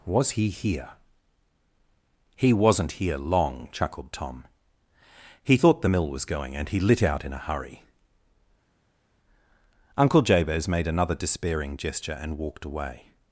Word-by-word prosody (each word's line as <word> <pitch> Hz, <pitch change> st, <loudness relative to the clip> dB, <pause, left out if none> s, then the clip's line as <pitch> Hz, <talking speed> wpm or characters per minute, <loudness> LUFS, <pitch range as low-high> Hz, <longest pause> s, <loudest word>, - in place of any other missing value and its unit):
"Was 135 Hz, 0 st, +2 dB
he 110 Hz, -4 st, 0 dB
here?" 95 Hz, -, -5 dB, 1.4 s
"He 130 Hz, -2 st, +5 dB
wasn't 110 Hz, -2 st, +4 dB
here -, -, -3 dB
long," 70 Hz, -3 st, -1 dB
chuckled -, -, -6 dB
Tom. 65 Hz, -1 st, -10 dB, 1.0 s
"He 130 Hz, -, +6 dB
thought 165 Hz, +5 st, +6 dB
the 95 Hz, -, +2 dB
mill 90 Hz, -4 st, +2 dB
was 70 Hz, -1 st, -5 dB
going 70 Hz, -2 st, -6 dB
and 75 Hz, +1 st, -6 dB
he 100 Hz, -, -2 dB
lit 115 Hz, +5 st, +4 dB
out 70 Hz, -8 st, +1 dB
in -, -, -9 dB
a -, -, -9 dB
hurry." -, -, -8 dB, 2.1 s
Uncle 140 Hz, +3 st, +6 dB
Jabez 80 Hz, -, +2 dB
made 85 Hz, -2 st, 0 dB
another 85 Hz, +1 st, 0 dB
despairing 75 Hz, -5 st, -3 dB
gesture -, -, -5 dB
and 75 Hz, -1 st, -8 dB
walked 75 Hz, -1 st, -9 dB
away. 70 Hz, -4 st, -9 dB
80 Hz, 140 wpm, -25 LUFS, 70-105 Hz, 2.1 s, He